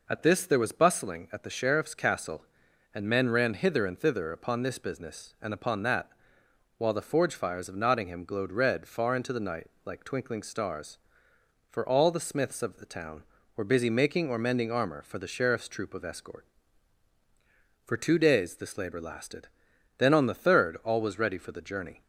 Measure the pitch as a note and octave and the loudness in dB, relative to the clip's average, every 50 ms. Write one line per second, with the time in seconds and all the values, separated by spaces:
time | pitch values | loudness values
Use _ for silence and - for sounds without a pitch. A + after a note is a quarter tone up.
0 | _ - A2+ - - D#3 F#3 F3+ - - D3 B2+ A2+ G#2 - _ D#3+ F3+ - - | _ -6 -6 2 4 4 4 4 4 2 2 2 2 0 4 _ 6 6 6 2
1 | - G2+ E2+ E2 F#2 - - G#2 - G#2 - - B2+ C3 C#3+ D#3 D#3+ - - - | -6 -6 -8 -8 -10 -12 -12 -10 -10 -8 -6 -2 0 2 2 0 0 -4 -8 0
2 | - A#2 G2 - - - D#2+ - - _ _ _ _ _ _ _ _ _ _ A2 | 0 0 2 0 -4 -10 -10 -10 -12 _ _ _ _ _ _ _ _ _ _ -6
3 | G2+ G#2+ A#2 B2+ B2+ A#2+ A2+ A#2+ A#2+ A#2 G#2 F#2 - F#3+ D#3 B2 G2+ F#2 F2+ - | -2 0 2 2 2 2 2 2 2 0 -2 0 -2 0 2 2 0 -2 -4 0
4 | - D#3 B2+ G#2 E2 D#2+ D#2+ - - - A#2+ A#2+ B2 C3 B2 - - G2+ E2 D#2 | 0 0 0 0 -4 -6 -8 -6 -4 -4 -2 -2 -2 -4 -4 -6 -8 -8 -8 -8
5 | E2+ D#2+ - - - - _ _ - A2 G#2 G2 - B2 A2 G2 G2+ B2 A#2+ F2+ | -12 -14 -14 -14 -18 -20 _ _ -8 -8 -8 -4 -2 -4 -2 0 0 0 0 0
6 | - _ _ _ _ _ _ _ _ _ _ _ _ _ _ _ A2+ A2 G#2+ G#2 | -2 _ _ _ _ _ _ _ _ _ _ _ _ _ _ _ 0 0 0 0
7 | - - - D#3 F3 E3 - - - F2+ F2+ F2+ F2+ - F#2 G2 A2+ A#2+ B2+ A#2 | -2 0 2 2 2 2 0 -4 -4 -4 -4 -6 -8 -8 -6 0 2 2 2 2
8 | G2+ F2 F2 F2 F2+ - G2+ G2 G2 F#2 F#2 A2 C3 B2+ F#2+ E2 - - - - | 0 -6 -8 -10 -8 -6 -4 -4 -4 -2 0 0 2 2 0 -2 -6 -10 -4 -2
9 | A#2 A#2+ B2+ B2+ A#2+ - B2+ A#2+ G#2 F#2+ E2 E2 - - _ _ _ G2+ F2+ - | 0 0 0 -2 -2 -4 -4 -4 -4 -4 -6 -8 -10 -16 _ _ _ -12 -12 -10
10 | - - - C3 - - A#2 G#2+ - - - - G#2+ F#2 D#2+ D2+ D2+ - - _ | -10 -6 -6 -6 -6 -6 -8 -8 -8 -8 -6 -4 -4 -4 -4 -6 -10 -14 -18 _
11 | _ _ _ _ _ _ _ _ _ _ _ _ _ _ - A#2 - - B2+ C3+ | _ _ _ _ _ _ _ _ _ _ _ _ _ _ -6 -6 -2 2 4 6
12 | D#3 F3 E3 E3+ - - - C#3+ C3 - - - B2 G#2 - - G#2 _ - F#2 | 6 4 2 0 -6 -4 -2 -2 -2 -2 -2 -6 -6 -6 -6 -12 -18 _ -10 -10
13 | E2+ D#2+ D#2 D#2 - _ _ _ _ _ _ - G#2 G2 C3 B2+ B2 A#2 A2+ A#2+ | -10 -10 -12 -14 -16 _ _ _ _ _ _ -8 0 2 2 4 4 2 2 2
14 | C#3+ C#3+ - F3+ E3+ C#3 A#2+ A2+ A2+ B2 B2+ B2 A#2 A2+ A#2 A#2+ A2+ F2+ D2 D2 | 2 2 2 -2 -2 -2 -2 -2 0 0 0 0 0 0 0 -2 -2 -2 -4 -10
15 | - - - G2 F#2 - - - B2+ B2 A#2+ G#2+ - - - - G2 - - F#2 | -12 -10 -10 -8 -8 -8 -4 0 2 2 2 0 -2 -10 -8 -8 -8 -8 -8 -8
16 | F2 E2 - - _ - - - _ _ _ _ _ _ _ _ _ _ _ _ | -8 -8 -10 -10 _ -14 -16 -16 _ _ _ _ _ _ _ _ _ _ _ _
17 | _ _ _ _ _ _ _ _ _ _ _ _ _ _ _ _ _ - A#2+ - | _ _ _ _ _ _ _ _ _ _ _ _ _ _ _ _ _ -4 -4 -2
18 | - - E3 E3+ D#3 D#3 C#3 G#2+ F2+ E2 - - G#2 - - - F#2+ F2 E2 E2+ | 2 2 4 6 8 6 6 6 2 -2 -8 -10 -12 -10 -6 -6 -6 -6 -6 -8
19 | E2 E2 D#2 - - - - - - - _ _ _ _ _ _ _ _ _ - | -8 -8 -10 -10 -12 -14 -14 -14 -16 -20 _ _ _ _ _ _ _ _ _ 4
20 | B2 C3+ D#3 D#3 C3+ A#2 F#2+ - - F3 F#3 D3+ G2 E2 E2 - - A2+ A2+ A2+ | 6 6 6 6 6 2 0 2 4 6 6 6 6 4 -2 -6 -2 0 0 2
21 | A2 G#2+ F#2+ G2+ A2+ G#2 F#2 F2 - - E2 E2+ D#2+ - G2 G2 F2+ D#2 D#2 - | 2 -2 0 0 0 0 0 -4 -10 -10 -12 -12 -10 -6 -6 -6 -6 -8 -12 -16
22 | _ | _